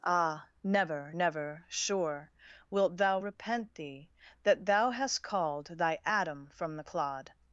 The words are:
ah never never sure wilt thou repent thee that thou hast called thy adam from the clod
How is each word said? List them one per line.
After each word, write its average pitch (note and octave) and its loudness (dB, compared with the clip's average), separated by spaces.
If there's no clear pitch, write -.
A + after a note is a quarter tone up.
ah E3+ 2
never D#3+ 0
never D#3+ -2
sure D#3 -2
wilt G3 2
thou F#3+ 4
repent G#3 -4
thee C#3+ -14
that F#3+ 4
thou G#3 4
hast B3 -2
called D3+ -2
thy E3 0
adam D#3 -2
from D#3+ -6
the D#3 -10
clod C#3+ -6